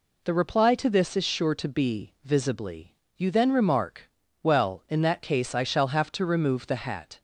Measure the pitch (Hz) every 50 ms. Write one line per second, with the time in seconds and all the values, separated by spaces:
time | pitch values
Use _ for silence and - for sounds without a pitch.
0 | _ _ _ _ _ - 170 175 170 - - 220 220 233 247 247 - 254 202 196
1 | 180 - - 196 175 - - - 170 156 151 - - 151 127 151 139 123 113 104
2 | 98 - _ _ _ 131 147 143 123 135 120 104 110 95 85 80 76 - _ _
3 | _ _ _ _ 175 190 165 220 240 262 269 262 214 180 143 120 95 - _ -
4 | - _ _ _ _ _ _ _ - 160 151 131 110 95 95 - _ _ 156 156
5 | 160 160 175 - - - 156 127 127 - - 123 131 - - 147 139 131 139 156
6 | 151 - - - 190 170 170 165 156 139 127 123 - - 131 113 110 131 104 85
7 | 76 _ - -